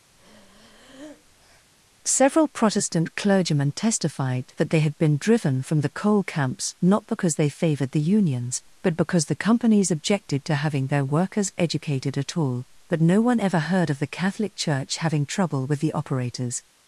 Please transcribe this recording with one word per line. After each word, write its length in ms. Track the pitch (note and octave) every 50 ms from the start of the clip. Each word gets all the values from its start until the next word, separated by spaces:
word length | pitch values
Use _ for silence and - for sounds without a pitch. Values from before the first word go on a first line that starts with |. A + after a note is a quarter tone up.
| _ _ _ _ - - G#3+ G#3 G3+ - - G#3 A3 A#3 - - B3+ C4+ C4+ C4 D4 D#4 C#4+ _ _ _ _ _ _ _ _ _ _ _ _ _ _ _ _ _ _
Several 440 | - - - C4 C#4 - D#4+ D#4 -
Protestant 640 | _ - A#3 G#3 - G3+ - - - E3+ E3 - _
clergymen 580 | - - G3+ G3 F#3+ F3 - D#3+ C#3+ C#3 C#3+
testified 800 | - - - A3+ A3 - - D#3 - - C#3 C3 B2+ B2+ - - _
that 160 | - E3 D#3
they 80 | - D#3+
had 180 | D3+ D#3 D3 _
been 180 | E3+ D3+ D3
driven 460 | C#3+ - G3+ A#3 A#3 - D#3 C3 C3
from 180 | C3 - E3 D3+
the 80 | C#3 C#3+
coal 340 | _ - - G#3 G#3+ G#3
camps 540 | F3+ - - D3+ C#3 C3 B2 - - - - _
not 260 | - F3+ G3 A3 -
because 280 | - A3+ - - E3+ D3
they 140 | - D#3 C#3+
favored 420 | - - F3+ E3 D3 C3+ C#3+ C3
the 100 | - D#3+
unions, 600 | D3 E3 G#3 A3 G3+ D#3+ C3 B2 B2 B2 - - _ - - _
but 120 | - F#3+ D#3+
because 300 | - E3 - - F3 D3+
the 100 | - D#3
companies 560 | _ - F#3+ A#3 A#3 - A3+ G#3+ G#3 F#3+ -
objected 540 | F3+ D3+ - - G3+ G3 _ - D3 C3+ _
to 100 | - D#3
having 320 | C#3 D3 D#3 D3+ C3+ C3+
their 180 | C3+ D3 C#3+ C#3
workers 460 | C3+ C#3+ D#3 F#3 F#3+ - A3 G3+ F#3 _
educated 600 | - F3+ D3+ - D3 - - C#3 C3 - C#3 C3
at 200 | C3+ C3+ - -
all; 280 | F3 D#3 C3 B2 B2 B2+ _ - - -
but 140 | _ F3 D#3
no 200 | D#3+ E3 F#3 G#3
one 200 | A3+ B3 B3 A3+
ever 180 | G3+ F#3+ F#3 E3+
heard 320 | D3+ D#3+ F#3+ F#3+ E3+ D3+
of 80 | C#3+ C#3
the 80 | D3
Catholic 480 | - - - E3+ G3 - - G#3+ F#3+ _
Church 440 | - - E3+ D3 C3 C#3 - - -
having 280 | D#3+ D#3+ D#3+ D3+ C#3+
trouble 400 | - - - F#3+ D#3+ D3 C3+ C3
with 140 | C#3 D3+ C#3+
the 100 | E3 D3+
operators. 720 | - - D3 - C#3+ C3 B2 B2 - - B2+ A#2+ A#2+ - _ _ _ _ _